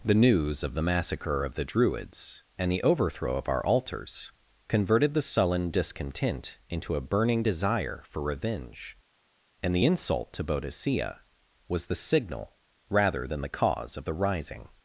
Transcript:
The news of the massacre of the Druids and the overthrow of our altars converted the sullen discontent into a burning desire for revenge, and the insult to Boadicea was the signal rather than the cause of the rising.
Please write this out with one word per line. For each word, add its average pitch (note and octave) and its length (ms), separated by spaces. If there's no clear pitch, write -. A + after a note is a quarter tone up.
The G#2+ 120
news F2+ 480
of C#2 100
the D#2+ 80
massacre E2 640
of C2+ 80
the D2+ 100
Druids C#2+ 800
and F2+ 140
the F2+ 100
overthrow F2+ 560
of C2+ 100
our C2 160
altars - 680
converted A2+ 460
the D3+ 80
sullen F2+ 480
discontent D#2 880
into E2+ 240
a D2 60
burning A2+ 420
desire G2 680
for D2+ 140
revenge, D2 760
and F2+ 140
the F2+ 100
insult A#2 520
to D#2+ 100
Boadicea C#2 720
was F2 200
the F2+ 100
signal F#2+ 560
rather F#2 380
than C#2+ 140
the C#2+ 80
cause B1+ 480
of C#2 100
the F2 80
rising. E2 560